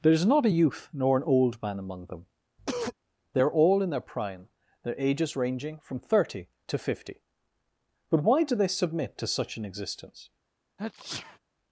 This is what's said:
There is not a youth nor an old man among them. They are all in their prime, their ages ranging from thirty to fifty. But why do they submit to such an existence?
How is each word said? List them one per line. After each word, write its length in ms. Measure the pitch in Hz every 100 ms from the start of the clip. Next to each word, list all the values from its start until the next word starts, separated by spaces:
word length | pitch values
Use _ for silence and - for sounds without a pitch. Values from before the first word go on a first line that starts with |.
There 100 | 156
is 140 | 160
not 200 | 185 294
a 40 | 233
youth 400 | 165 165 - -
nor 240 | 139 135 131
an 60 |
old 380 | 135 131 127 113
man 160 | 107 98
among 280 | 95 92 90
them. 200 | 85 87 _ _ _ - 494 466 - _ _ _
They 100 | -
are 100 | 139
all 320 | 156 165 196
in 80 | 190
their 100 | 139
prime, 480 | - 127 101 92 95 _ _ _
their 120 | 120 -
ages 380 | 135 139 160 139
ranging 420 | 127 127 147 151
from 200 | - 127
thirty 500 | _ 214 - 98 90 _ -
to 120 | 139
fifty. 440 | - 113 - - _ _ _ _ _ _ _ _ _
But 120 | 160
why 200 | 156 285
do 120 | 330
they 140 | 214 190
submit 480 | - 170 165 120 -
to 80 | 110
such 300 | - 123 -
an 80 |
existence? 680 | 104 92 98 - - - - _ _ _ _ _ 214 - - - - - _ _ _